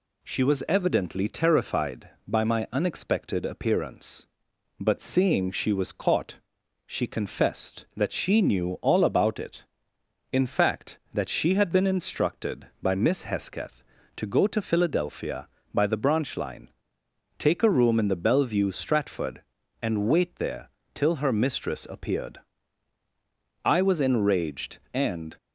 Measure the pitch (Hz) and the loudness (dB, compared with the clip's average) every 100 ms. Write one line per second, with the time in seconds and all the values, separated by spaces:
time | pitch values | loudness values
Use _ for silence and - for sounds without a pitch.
0 | _ _ - - 131 139 - 196 180 117 | _ _ -8 0 2 2 0 0 2 0
1 | 90 92 104 - 165 151 - 85 76 62 | 0 -2 -2 0 2 2 2 -2 -2 -6
2 | - _ - 110 110 113 - 131 175 - | -16 _ -2 0 2 0 0 -2 -2 -4
3 | - 90 - 92 85 71 113 101 73 58 | -2 -2 0 -2 -2 -4 0 0 0 -8
4 | - - - _ _ _ _ _ 104 104 | -12 -12 -14 _ _ _ _ _ 0 0
5 | - - 190 117 92 - 107 98 92 - | 0 2 4 2 0 -2 0 0 -2 -2
6 | - 131 - - _ _ _ _ _ - | 0 0 -2 -18 _ _ _ _ _ -6
7 | 123 - 101 - 143 - - - - - | -4 -2 -4 0 0 0 -12 -14 -16 -2
8 | 104 - - 220 170 95 87 90 131 180 | -2 0 2 2 4 2 0 0 2 4
9 | 143 95 107 - - - _ _ _ _ | 4 4 2 -2 -10 -12 _ _ _ _
10 | _ _ _ 135 127 - 160 - - - | _ _ _ 0 0 2 0 0 -12 -18
11 | _ 107 95 - 165 190 196 185 190 190 | _ -4 -2 0 2 2 2 2 2 0
12 | - - 90 - 73 64 64 _ 95 95 | -2 -2 -2 -2 -8 -8 -12 _ -2 2
13 | 127 185 - 90 - - 60 - _ _ | 2 0 -4 -6 -4 -8 -10 -14 _ _
14 | _ - 104 120 202 214 - 170 175 117 | _ -8 0 2 2 0 0 0 2 0
15 | 76 - 76 67 71 _ _ 104 104 107 | -4 -6 -6 -6 -10 _ _ 0 2 2
16 | 135 156 156 - 69 57 60 _ _ _ | 2 0 -2 -6 -8 -8 -18 _ _ _
17 | _ _ _ _ 151 170 226 156 120 113 | _ _ _ _ 0 2 2 4 4 4
18 | 104 92 101 135 127 107 98 - - 151 | 0 2 2 2 2 2 0 -2 -2 -2
19 | - - 69 60 _ _ _ _ 113 107 | -2 -6 -6 -6 _ _ _ _ -2 0
20 | 104 160 180 _ 76 62 - _ _ - | 2 2 0 _ -4 -4 -14 _ _ -2
21 | 151 156 139 110 131 - - 76 - - | 0 2 0 2 0 -2 -4 -6 -8 -10
22 | - 87 60 - _ _ _ _ _ _ | -4 -4 -4 -12 _ _ _ _ _ _
23 | _ _ _ _ _ _ 113 156 190 170 | _ _ _ _ _ _ 0 2 2 2
24 | 131 123 101 95 82 69 - - _ 127 | 2 2 2 2 0 -6 -12 -12 _ -4
25 | 135 85 80 - _ | -2 -4 -8 -12 _